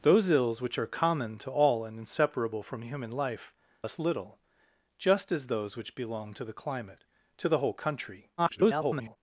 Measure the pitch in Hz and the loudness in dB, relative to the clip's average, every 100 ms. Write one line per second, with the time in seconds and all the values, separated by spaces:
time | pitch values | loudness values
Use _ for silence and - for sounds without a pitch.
0 | 147 202 190 147 123 113 123 - 113 - | 8 6 6 4 4 0 -4 -4 -4 0
1 | 165 160 113 107 - 131 147 117 110 110 | 0 2 -4 -8 -4 4 4 4 -4 -8
2 | 113 - 147 - 113 107 - 120 117 143 | -6 2 2 2 -2 -4 -6 -10 -8 -8
3 | 117 123 135 110 - _ _ _ 110 - | -6 -4 -4 -6 -12 _ _ _ -8 -2
4 | 160 131 98 _ _ _ _ _ _ _ | -2 -2 -6 _ _ _ _ _ _ _
5 | 185 196 - 160 127 113 104 120 107 - | 2 4 2 -4 0 -2 -2 -6 -10 -8
6 | 113 113 107 110 113 - 151 131 101 92 | -6 -6 -8 -10 -10 -8 -6 -6 -8 -16
7 | _ _ _ - 165 151 131 - 156 143 | _ _ _ -4 0 2 2 -2 -4 -4
8 | - 95 _ - 170 - 214 156 147 151 | -10 -14 _ -2 0 4 2 4 -2 -2
9 | 113 - | -6 -16